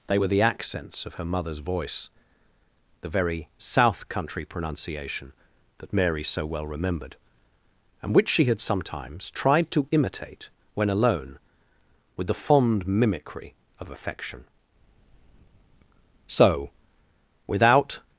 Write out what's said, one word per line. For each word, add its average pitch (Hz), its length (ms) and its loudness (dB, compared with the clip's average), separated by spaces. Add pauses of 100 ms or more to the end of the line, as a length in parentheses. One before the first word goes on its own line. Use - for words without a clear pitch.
They 98 100 2
were 98 120 2
the 98 140 2
accents - 640 -2
of 85 80 -12
her 90 100 -6
mother's 82 360 -4
voice; 80 500 -6 (920)
the 85 60 -8
very 85 400 0 (100)
south - 500 2
country 80 360 -6
pronunciation, 73 880 -8 (460)
that - 160 -10
Mary 85 300 2
so - 220 -2
well 78 200 -6
remembered; 76 500 -4 (880)
and 113 140 0
which 214 140 4
she 147 160 2
had - 160 0
sometimes 76 680 -6
tried 151 420 2
to 139 200 2
imitate - 560 -2 (260)
when 104 140 2
alone, 98 500 0 (760)
with 92 120 -4
the 107 60 0
fond 117 540 2
mimicry 98 680 -2 (200)
of - 140 -14
affection. - 560 -12 (1800)
So, 80 440 4 (760)
without 117 540 4 (180)